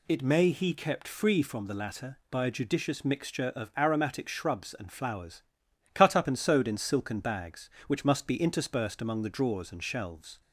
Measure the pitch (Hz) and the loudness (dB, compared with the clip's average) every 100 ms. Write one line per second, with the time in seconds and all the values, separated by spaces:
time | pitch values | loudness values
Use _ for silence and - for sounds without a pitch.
0 | - 165 131 156 180 - 185 - 160 135 | 0 0 4 6 6 4 0 0 -4 -4
1 | - - 214 190 135 120 101 101 104 - | -6 0 4 4 2 -4 -6 -4 -6 -8
2 | 131 135 _ 127 127 117 113 165 - 143 | -12 -14 _ -2 -2 -2 -2 0 -2 -2
3 | 135 139 - - 127 127 110 - 151 151 | -2 -2 -4 -4 -4 -4 -8 0 2 2
4 | 147 - - - 160 117 - - 95 - | 0 -4 -8 -4 -2 -4 -8 -14 -14 -6
5 | 127 104 85 - _ _ _ _ _ - | -4 -4 -8 -16 _ _ _ _ _ 6
6 | 190 185 143 127 - 147 120 107 - 139 | 8 8 0 -2 4 4 4 -2 0 -2
7 | - 107 117 101 85 - - - - 143 | -2 -4 -4 -4 -8 -14 -20 -20 -4 0
8 | 143 139 - 123 170 165 - 123 104 - | 2 2 0 0 0 0 -2 -2 -2 -2
9 | 113 110 107 - 131 98 87 87 - 127 | -4 -2 -4 0 0 0 -6 -8 -6 -4
10 | 92 80 - - _ | -6 -10 -16 -20 _